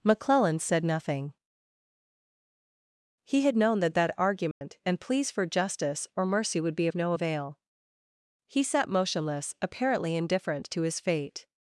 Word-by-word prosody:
McClellan 215 - +4
said 165 0 +1
nothing. 150 -3 -2 1.9
He 275 0 +2
had 280 -3 +4
known 220 -2 +4
that 165 -2 +2
that 170 -1 +2
argument 175 -7 -2
and 180 0 +1
pleas 265 +5 -1
for 195 -2 -1
justice 165 -4 -1
or 185 - +1
mercy 200 -3 +1
would 165 -1 -2
be 170 -1 +1
of 165 - +1
no 175 -1 0
avail. 150 -4 -3 0.9
He 275 - 0
sat 280 0 +1
motionless, 170 -6 -1
apparently 185 -5 0
indifferent 170 -3 -2
to 170 - -2
his 165 0 -1
fate. 155 -6 -3
175 Hz, 145 wpm, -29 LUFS, 160-205 Hz, 1.9 s, McClellan